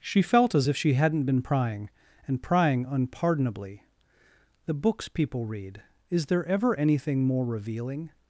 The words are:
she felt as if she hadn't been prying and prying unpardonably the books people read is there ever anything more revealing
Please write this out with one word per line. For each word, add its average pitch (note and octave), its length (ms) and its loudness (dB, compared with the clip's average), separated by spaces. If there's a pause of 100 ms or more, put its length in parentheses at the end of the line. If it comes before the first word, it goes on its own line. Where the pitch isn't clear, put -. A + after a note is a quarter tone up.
she - 200 2
felt A#3+ 340 4
as C3+ 120 4
if C#3+ 120 0
she C#3+ 180 2
hadn't D3+ 300 2
been C3 180 2
prying A2+ 480 -4 (360)
and C3 140 -2
prying C#3+ 480 2
unpardonably B2+ 960 -2 (840)
the D#3+ 80 -2
books G#3 340 -2
people C3 360 -4
read G2+ 380 -10 (260)
is E3+ 180 -2
there F3 200 0
ever G3+ 300 0
anything C#3+ 520 2
more B2+ 200 0
revealing A#2+ 680 -8 (180)